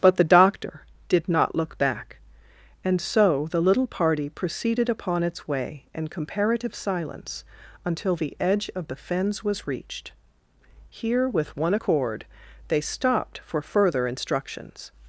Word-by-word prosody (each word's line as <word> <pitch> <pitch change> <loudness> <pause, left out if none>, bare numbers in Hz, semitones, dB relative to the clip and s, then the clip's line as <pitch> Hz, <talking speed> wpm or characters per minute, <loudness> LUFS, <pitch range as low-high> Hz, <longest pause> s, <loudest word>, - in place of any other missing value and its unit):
But 185 -1 +7
the 175 - +7
doctor 185 +4 +6 0.3
did 175 0 +2
not 165 -2 +3
look 160 -1 -3
back, 135 -5 -1 0.7
and 185 -1 +2
so 175 -6 +3
the 170 - +1
little 195 +9 +4
party 160 - 0
proceeded 230 +9 -1
upon 180 -6 -1
its 170 0 -4
way 140 -1 -4
in 160 -1 -5
comparative 205 +9 -2
silence 175 - -5 0.4
until 175 +1 -1
the 155 -3 -4
edge 200 +3 +1
of 180 -4 -6
the 130 - -7
Fens 190 +8 -3
was 205 -1 -2
reached. - - -7 0.8
Here, 250 +3 0
with 155 - -2
one 165 +7 +1
accord, 135 - 0 0.4
they 150 - +2
stopped 255 - -1
for 155 -2 -4
further 165 -11 +2
instructions. 125 +1 -5
175 Hz, 145 wpm, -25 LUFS, 155-205 Hz, 0.8 s, But